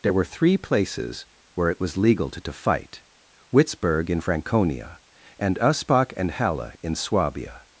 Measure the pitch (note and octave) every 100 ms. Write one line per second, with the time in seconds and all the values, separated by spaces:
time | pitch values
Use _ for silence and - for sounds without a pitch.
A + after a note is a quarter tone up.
0 | G#2 F#2+ F2 - E3 F#3+ - A#2+ G2 -
1 | A#1+ - - _ _ - E2+ F2 F#2 F#2
2 | A2 F#2+ C#2 D2 - D2 - D#2+ - -
3 | _ _ _ _ _ B2+ D#3 - F2+ D#2+
4 | E2 E2+ F2 D#2+ - A2+ F2 C2 G#1+ -
5 | _ _ - - G2+ F#2 B2+ - - B2+
6 | C3 - F2+ - A2+ D2+ A#1 - E2 D#2+
7 | - G2+ D#2 C2+ G#1+ - - _